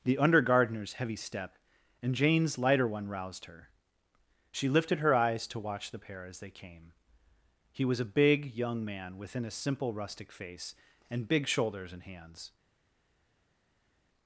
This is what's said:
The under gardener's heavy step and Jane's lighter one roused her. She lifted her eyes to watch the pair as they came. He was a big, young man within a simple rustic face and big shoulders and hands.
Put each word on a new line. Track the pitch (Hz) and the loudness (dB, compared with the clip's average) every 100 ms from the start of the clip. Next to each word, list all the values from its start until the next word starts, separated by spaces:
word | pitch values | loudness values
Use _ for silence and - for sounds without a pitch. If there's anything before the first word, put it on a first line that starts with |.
The | 120 135 | 2 4
under | 147 165 | 6 6
gardener's | 123 127 117 113 101 | 6 4 4 -2 -8
heavy | - 120 | -6 -6
step | 107 - 104 92 _ _ _ _ _ | -6 -8 -8 -8 _ _ _ _ _
and | 123 | -4
Jane's | 123 147 160 160 127 | 2 2 4 2 0
lighter | 123 139 120 | 2 4 2
one | 104 101 | -2 -6
roused | 98 95 92 | -6 -8 -10
her. | - 82 71 _ _ _ _ _ _ _ _ | -16 -20 -20 _ _ _ _ _ _ _ _
She | - 139 | -4 2
lifted | 147 160 160 | 2 2 2
her | 151 | 4
eyes | 127 117 113 - | 6 4 0 -6
to | 117 | -8
watch | 104 101 - | -6 -8 -8
the | 110 | -12
pair | - 95 | -12 -14
as | 92 92 | -12 -14
they | 98 | -16
came. | - 92 85 82 _ _ _ _ _ _ _ _ | -16 -18 -18 -20 _ _ _ _ _ _ _ _
He | - | -2
was | 131 120 | 0 0
a | |
big, | 110 147 143 147 147 | 0 6 6 6 0
young | 113 120 117 | -4 -2 -2
man | 107 98 92 95 | -4 -6 -10 -10
within | 101 127 | -6 -6
a | 117 | -6
simple | - 143 135 127 | -4 -4 -2 -2
rustic | 104 101 - 104 | -4 -8 -10 -16
face | - 92 87 - - _ _ _ | -12 -12 -10 -14 -16 _ _ _
and | 120 110 | -6 0
big | 156 135 | 0 2
shoulders | - 113 98 90 | 0 0 -2 -10
and | 90 | -12
hands. | 92 90 82 85 - _ _ _ _ _ _ _ _ _ _ _ _ _ _ _ _ _ | -14 -16 -16 -18 -20 _ _ _ _ _ _ _ _ _ _ _ _ _ _ _ _ _